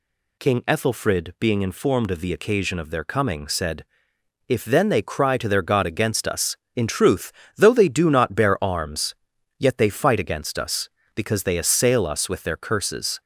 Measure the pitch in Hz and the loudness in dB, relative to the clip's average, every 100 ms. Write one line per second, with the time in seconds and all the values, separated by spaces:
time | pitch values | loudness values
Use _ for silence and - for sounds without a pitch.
0 | _ _ _ _ 143 123 - 151 139 113 | _ _ _ _ 0 0 0 0 0 -2
1 | 110 92 82 - 113 101 95 - 143 127 | -2 -4 -4 -2 0 0 -2 -4 -2 0
2 | 107 87 90 80 - 101 92 90 78 82 | -2 -4 -4 -6 -4 -2 -2 -6 -6 -8
3 | 76 139 135 78 76 - 87 78 - _ | -6 -4 -4 -4 -6 -4 -4 -6 -14 _
4 | _ _ _ _ _ 110 - 139 208 139 | _ _ _ _ _ -4 2 2 2 0
5 | - - 135 127 107 101 85 104 87 82 | -2 -2 0 0 0 0 2 0 0 -2
6 | 110 110 - - - - _ - 113 - | -2 -2 -4 -4 -6 -6 _ -4 -4 4
7 | 208 95 - - - - 208 247 185 123 | 4 4 -4 -18 -20 4 6 8 4 4
8 | 170 135 120 95 104 98 98 90 76 76 | 4 4 2 4 2 2 0 -2 -4 -6
9 | - - _ _ _ _ 131 - 107 - | -8 -8 _ _ _ _ 0 4 0 4
10 | 143 110 82 78 - - - - - _ | 0 2 -2 -6 -6 -8 -4 -6 -8 _
11 | _ - - 104 - 85 - - 123 123 | _ -8 -2 -2 0 0 0 2 2 2
12 | 82 73 - 90 87 80 - 107 - - | 0 -4 -4 -4 -4 -6 -4 -4 -4 -6
13 | - - | -6 -8